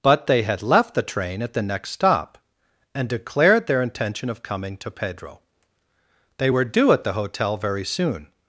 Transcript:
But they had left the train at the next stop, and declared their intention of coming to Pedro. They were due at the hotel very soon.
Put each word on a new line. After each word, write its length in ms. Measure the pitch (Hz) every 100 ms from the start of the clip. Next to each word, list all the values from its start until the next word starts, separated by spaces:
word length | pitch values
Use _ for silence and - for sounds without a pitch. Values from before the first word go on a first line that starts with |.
But 260 | 139 147 -
they 160 | 127
had 200 | 107 98
left 320 | 107 180 240
the 80 | -
train 380 | - - 90 95
at 120 | 120
the 80 | 127
next 300 | 101 98 -
stop, 460 | - 190 113 - _ _ _ _ _ _
and 140 | 139 123
declared 600 | 120 - 143 165 226 226
their 160 | 131
intention 460 | 123 - 107 107 127
of 140 | 110
coming 320 | - 98 98 98
to 140 | -
Pedro. 500 | - 101 87 78 - _ _ _ _ _ _ _ _ _ -
They 120 | 135
were 160 | 127
due 280 | 120 220 277
at 120 | 160
the 80 | -
hotel 460 | 98 101 - 104 104
very 260 | 101 98
soon. 460 | 95 - 175 87 76 _